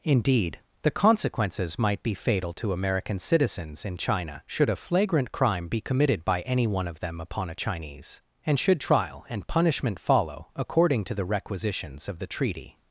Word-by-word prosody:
Indeed, 125 - +3 0.2
the - - +3
consequences 105 - +2
might 105 -3 +1
be 110 -3 -2
fatal 95 -4 -1
to 100 +1 -2
American 95 +1 -1
citizens 90 - +1
in 90 -3 -5
China 80 -6 -2
should - - +2
a - - +1
flagrant 175 -7 +1
crime 100 -10 +1
be 115 - -1
committed 130 - +1
by 90 -1 +1
any 125 +3 +1
one 95 -4 -1
of 80 -2 -10
them 85 -2 -6
upon 90 +2 -5
a - - -10
Chinese, 80 -9 -5 0.2
and 145 -3 +3
should 185 +2 +4
trial - - +1
and - - -6
punishment 150 - +2
follow - - +1
according 160 -10 +2
to 95 - -4
the 100 -3 -3
requisitions 95 -6 -3
of 95 - -6
the - - -6
treaty. - - -4
100 Hz, 175 wpm, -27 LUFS, 90-130 Hz, 0.2 s, should